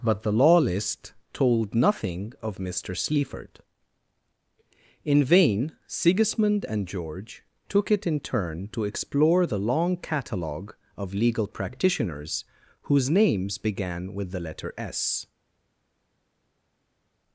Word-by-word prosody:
But 110 -2 0
the 105 - 0
"Law 150 +10 +7
List" 105 - -1 0.2
told 115 -5 +1
nothing 110 - +1
of 110 -4 -5
Mister 90 0 -5
Sleaford. 145 - -3 1.5
In 145 -1 +5
vain 150 - +4
Sigismund 210 +3 +2
and 105 -3 -3
George 90 +3 -8 0.3
took 205 +1 +1
it 205 -3 +2
in 155 -3 +1
turn 95 - -4
to 115 -1 -4
explore 155 - +2
the 105 - -3
long 160 - +1
catalogue 100 - -5 0.2
of 100 -1 -6
legal 115 +1 +1
practitioners 100 - -2 0.4
whose 140 -1 +2
names 100 - +2
began 95 -3 -4
with 100 -2 -5
the 95 - -4
letter 80 -2 -8
S. - - -2
110 Hz, 115 wpm, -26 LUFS, 95-155 Hz, 1.5 s, Law